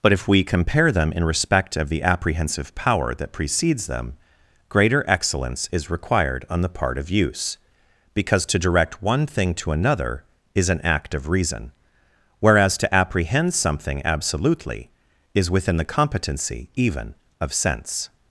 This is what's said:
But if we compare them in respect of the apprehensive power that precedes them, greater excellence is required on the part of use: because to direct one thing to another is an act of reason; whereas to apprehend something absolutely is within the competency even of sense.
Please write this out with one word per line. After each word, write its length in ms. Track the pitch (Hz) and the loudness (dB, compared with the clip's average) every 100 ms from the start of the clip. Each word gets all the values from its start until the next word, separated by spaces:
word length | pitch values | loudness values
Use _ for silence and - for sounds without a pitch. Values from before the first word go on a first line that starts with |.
But 120 | 107 | 4
if 140 | 98 - | 2 4
we 160 | 98 | 4
compare 480 | 90 92 85 147 165 | 4 0 2 2 2
them 200 | 95 78 | 2 0
in 120 | 82 | 0
respect 540 | 80 78 - 95 - - | 0 0 2 2 2 -4
of 120 | 73 | -2
the 140 | 78 | -2
apprehensive 720 | 92 90 82 78 76 - 69 | 0 0 -2 -2 -4 -6 -10
power 400 | - 131 104 62 | -4 -2 0 -2
that 180 | 60 73 | -6 -8
precedes 540 | - 76 - 165 139 - | -6 -4 0 0 -2 -4
them, 260 | 60 60 64 _ _ _ _ _ | -6 -8 -12 _ _ _ _ _
greater 360 | 104 107 139 - | 4 4 2 2
excellence 640 | 92 - 69 62 64 - | 0 0 -4 -6 -6 -4
is 200 | 87 73 | -4 -4
required 540 | 85 - 113 71 64 - | -8 -2 0 0 -4 -4
on 120 | 87 | -2
the 140 | 90 | -2
part 220 | - 64 64 | -2 -4 -4
of 140 | 76 | -2
use: 480 | 101 78 - - - _ _ _ _ _ | 0 0 -4 -10 -10 _ _ _ _ _
because 320 | - - 98 - | -6 2 0 2
to 100 | 95 | 0
direct 460 | 90 85 80 - | 2 2 2 -2
one 240 | 101 127 151 | -2 0 -2
thing 260 | - 92 | -2 -2
to 180 | 85 - | -2 -2
another 520 | 78 117 127 62 62 _ _ _ | 0 0 0 -4 -8 _ _ _
is 140 | 101 90 | -2 0
an 120 | 82 | 0
act 320 | 85 76 - | 0 -2 -2
of 160 | 73 69 | -6 0
reason; 420 | 92 85 55 57 _ _ _ _ _ _ _ | 0 0 -6 -12 _ _ _ _ _ _ _
whereas 400 | 110 107 98 - | 6 6 4 2
to 140 | - | 2
apprehend 600 | 95 92 92 85 135 175 | 2 2 0 0 0 0
something 480 | - 85 76 - 69 | 0 0 -2 -4 -4
absolutely 880 | 80 78 - 73 123 165 - 55 - _ _ _ _ | -2 -2 -2 0 0 0 -4 -10 -12 _ _ _ _
is 160 | 101 87 | 0 2
within 260 | 92 87 82 | 2 2 0
the 160 | 80 | 0
competency 760 | - 147 113 - 69 - 58 - | 0 0 0 -4 -6 -6 -8 -8
even 380 | - 123 69 55 - _ _ | -2 0 -2 -10 -14 _ _
of 140 | - | -4
sense. 560 | - 92 64 - - - _ _ | 0 -2 -2 -6 -8 -10 _ _